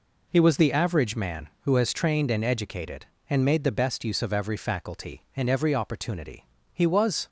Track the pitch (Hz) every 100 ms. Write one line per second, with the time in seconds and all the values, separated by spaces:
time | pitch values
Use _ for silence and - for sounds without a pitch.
0 | _ _ _ 175 165 151 151 143 175 165
1 | 113 113 92 80 73 _ - 127 120 -
2 | 165 151 139 107 113 117 107 92 80 71
3 | - _ _ 139 131 156 139 110 127 -
4 | 113 101 107 104 101 107 - 92 - 87
5 | 90 - _ - 123 131 156 135 107 104
6 | - 92 78 58 _ _ _ - 170 185
7 | 220 - -